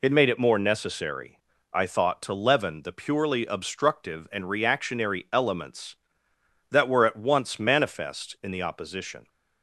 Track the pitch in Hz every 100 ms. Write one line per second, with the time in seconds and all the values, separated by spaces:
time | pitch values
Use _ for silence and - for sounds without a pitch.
0 | 135 147 135 120 120 107 101 107 98 -
1 | 80 67 64 _ _ _ _ 87 92 -
2 | 90 - - 98 110 139 95 78 131 -
3 | - 147 151 127 110 98 - - 147 156
4 | 92 80 80 101 92 104 110 139 - 120
5 | 107 95 - 123 120 90 69 - - -
6 | _ _ _ _ _ _ _ 135 131 127
7 | 113 107 117 143 117 - 110 143 143 -
8 | 73 - - - 98 92 85 80 80 95
9 | - 60 _ _ _ _